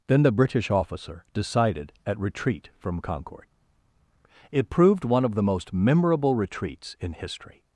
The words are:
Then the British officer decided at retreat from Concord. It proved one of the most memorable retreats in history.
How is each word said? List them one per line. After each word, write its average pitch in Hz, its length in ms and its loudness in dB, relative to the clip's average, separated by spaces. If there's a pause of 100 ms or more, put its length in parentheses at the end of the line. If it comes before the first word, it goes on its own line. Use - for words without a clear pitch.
Then 139 160 4
the 139 80 6
British 117 380 0
officer 87 640 -4
decided 104 600 -2 (120)
at 101 140 -4
retreat 98 580 -4
from 87 240 -6
Concord. - 440 -10 (1040)
It 135 180 0
proved 185 360 4
one 123 180 2
of 113 120 -2
the 107 80 2
most 98 280 -2
memorable 143 640 2
retreats 95 640 -6
in 87 140 -6
history. - 500 -14 (120)